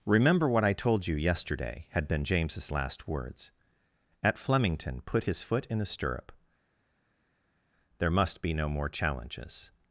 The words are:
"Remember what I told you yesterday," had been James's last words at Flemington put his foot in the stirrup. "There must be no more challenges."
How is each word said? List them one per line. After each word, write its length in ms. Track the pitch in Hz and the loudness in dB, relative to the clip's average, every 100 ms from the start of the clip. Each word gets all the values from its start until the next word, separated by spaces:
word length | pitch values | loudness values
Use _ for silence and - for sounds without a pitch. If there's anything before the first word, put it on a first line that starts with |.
"Remember 440 | - 107 135 180 151 | 4 6 6 4 4
what 140 | 117 | 4
I 100 | 104 | 4
told 340 | 98 123 110 90 | 2 2 2 2
you 80 | |
yesterday," 720 | 76 82 87 - 69 60 - - | 2 2 0 -2 -4 -4 -8 -4
had 160 | 90 76 | -4 0
been 160 | 78 | -2
James's 480 | 71 92 80 - - | 2 2 0 -4 -6
last 380 | 73 65 - - | -4 -4 -8 -6
words 420 | 76 62 - - _ _ _ _ _ _ _ | -6 -6 -12 -16 _ _ _ _ _ _ _
at 160 | 104 - | -2 -2
Flemington 640 | - 135 107 78 - 64 | 0 2 2 -2 -6 -8
put 220 | - 117 | -2 -2
his 200 | - 87 | -2 -6
foot 260 | - 120 - | -2 -4 -2
in 120 | 110 | -4
the 80 | 104 | -4
stirrup. 460 | - 67 62 - - _ _ _ _ _ _ _ _ _ _ _ _ _ _ _ _ | -4 -4 -4 -10 -20 _ _ _ _ _ _ _ _ _ _ _ _ _ _ _ _
"There 120 | 85 | 2
must 320 | 90 90 - | 4 2 0
be 120 | 85 | -2
no 140 | 78 76 | 0 0
more 200 | 73 73 | -2 -4
challenges." 840 | - 78 65 55 - 58 - - _ _ | -2 -2 -2 -8 -12 -10 -12 -12 _ _